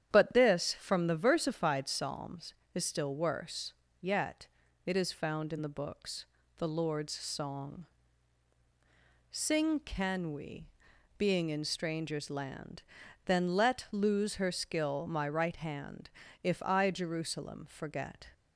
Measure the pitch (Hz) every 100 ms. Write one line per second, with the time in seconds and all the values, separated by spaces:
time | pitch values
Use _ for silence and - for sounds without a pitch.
0 | _ 208 185 240 254 175 - - - 185
1 | 170 160 220 320 - - 165 139 139 -
2 | 139 - - 170 - _ _ 180 - -
3 | 143 139 165 - 165 - - _ _ _
4 | 175 196 143 - - _ _ _ - 190
5 | 175 - 160 156 156 156 151 147 143 -
6 | - - - _ _ - 165 160 165 151
7 | 151 - - - 143 139 139 160 156 _
8 | _ _ _ _ _ _ _ _ _ _
9 | _ _ _ - - 311 311 302 - -
10 | 190 185 170 143 147 - 160 _ - _
11 | _ _ 208 185 165 151 151 - 165 160
12 | 156 151 - 143 135 - - - - -
13 | - - - 180 180 180 240 254 - 208
14 | 208 202 208 - 185 175 - 165 147 143
15 | 170 165 147 156 165 - 160 143 85 50
16 | - - - - 180 170 - 190 196 185
17 | 175 165 165 - - - 151 - 156 143
18 | 135 - - - _